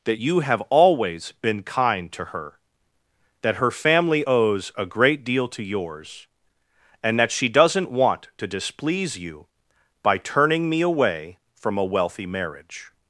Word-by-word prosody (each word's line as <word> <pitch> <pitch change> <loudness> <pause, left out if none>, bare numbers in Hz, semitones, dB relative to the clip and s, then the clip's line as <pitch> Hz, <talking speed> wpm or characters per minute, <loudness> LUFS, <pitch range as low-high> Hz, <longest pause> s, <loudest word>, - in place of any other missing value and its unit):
"That 110 -1 -1
you 160 +10 0
have 120 -7 0
always 145 - +3
been 110 -3 -2
kind 110 -8 -1
to - - -9
her, - - -11 0.8
that - - 0
her - - +1
family 155 -1 +3
owes 110 -7 +1
a - - -4
great 130 +8 +2
deal 125 0 -1
to 120 -1 -11
yours, 90 -7 -9 0.8
and 115 +1 0
that 115 0 +3
she 130 - +1
doesn't 170 +8 +4
want 130 0 +1
to - - -7
displease 150 - -4
you 80 -4 -13 0.6
by - - +3
turning 160 +3 +1
me 160 +1 0
away 90 - -1 0.2
from 100 -3 -5
a 100 - 0
wealthy 95 +1 -3
marriage." 95 0 -9
120 Hz, 150 wpm, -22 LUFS, 95-155 Hz, 0.8 s, doesn't